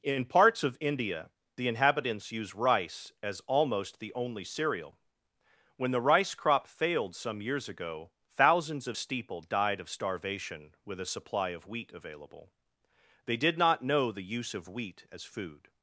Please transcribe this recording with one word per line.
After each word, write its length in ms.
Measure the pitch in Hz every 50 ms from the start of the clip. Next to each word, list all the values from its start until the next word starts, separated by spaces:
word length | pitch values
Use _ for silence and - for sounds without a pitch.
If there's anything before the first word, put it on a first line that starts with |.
| -
In 220 | 143 139 131 123
parts 380 | 123 - 180 202 226 220 - -
of 160 | 135 120 -
India, 480 | 156 147 147 127 117 101 87 80 80 87 _ _ _ _ _
the 100 | - 123
inhabitants 640 | 123 113 117 135 143 143 143 123 127 110 104 - -
use 240 | 113 110 110 92 -
rice 560 | 101 117 127 120 101 87 76 - - - - _ _
as 180 | - 104 98 -
almost 580 | _ - 131 143 160 135 113 98 98 - - _
the 120 | 113 107 -
only 280 | 127 123 123 117 104 101
cereal. 540 | - - - 156 156 113 87 76 71 - _ _ _ _ _ _ _ _ _ _ _ _ _ _ _ _
When 140 | - 127 127
the 100 | 127 123
rice 320 | 117 139 156 185 196 - -
crop 320 | - - 156 143 131 -
failed 500 | - - - 160 170 175 143 110 - -
some 240 | - - 120 107 104
years 300 | 104 117 139 139 113 110
ago, 400 | 95 - 87 82 80 78 82 - _ _ _
thousands 600 | _ _ - 135 147 170 180 156 151 156 139 117
of 100 | 127 110
steeple 460 | - - - 135 123 107 - 95 85
died 400 | 80 _ 110 101 104 104 101 92
of 80 | 87 -
starvation 840 | - - 107 95 92 85 - 98 101 95 - - 87 78 76 76 _ _ _
with 160 | 104 98 90
a 40 | 92
supply 440 | - - - _ - - 101 92 90
of 180 | 87 82 -
wheat 240 | 98 110 117 107 -
available. 600 | - 87 80 82 76 73 73 71 - 80 82 80 _ _ _ _ _ _ _ _ _ _ _ _ _ _ _
They 100 | - 117
did 240 | 117 139 165 165 165
not 240 | 175 165 165 -
know 300 | 127 127 147 147 131 117
the 100 | 101 98
use 320 | 95 92 113 120 117 - -
of 140 | 98 87 92
wheat 360 | 92 123 117 92 85 - - _
as 140 | - 90 -
food. 440 | - - 113 98 82 73 71 _ _ _ _